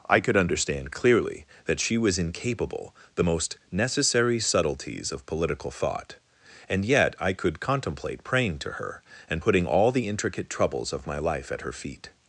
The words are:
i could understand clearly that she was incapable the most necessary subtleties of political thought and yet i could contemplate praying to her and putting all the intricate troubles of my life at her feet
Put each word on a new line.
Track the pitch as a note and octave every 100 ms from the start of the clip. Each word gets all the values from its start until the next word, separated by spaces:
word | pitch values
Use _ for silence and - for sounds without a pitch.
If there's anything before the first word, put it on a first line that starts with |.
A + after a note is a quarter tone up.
| -
i | A2
could | A#2 G2+
understand | F2 D#2 - C#2+ C#2
clearly | - B2 A2+ - - - -
that | - E2
she | - A2+
was | A2 F#2+
incapable | E2 - A#2+ B2 D#2 - - _ -
the | -
most | E2+ E2 - - _
necessary | F2+ A#2+ - C#3 A#2+ A#2+ A#2
subtleties | G#2+ F#2+ D2+ C#2 - G1+ -
of | C#2 -
political | D#2+ D#2+ C#2 -
thought | - D2+ - - - _ _ - - -
and | F#2+ G2+
yet | C3+ D#2+ -
i | F2+
could | F#2+ F2+ D#2
contemplate | - C#3 - C#2+ D2+ -
praying | - B2+ A#2 D2
to | -
her | - G#1 - _ - -
and | D#2+
putting | A2 F#2 D#2+
all | D#2+ A2+
the | B2+ G#2
intricate | G#2 G#2+ G2 F#2+
troubles | - F#2 B1 A#1+
of | - -
my | D2
life | D#2+ D2 -
at | C#2
her | C2+
feet | - C#2+ - - _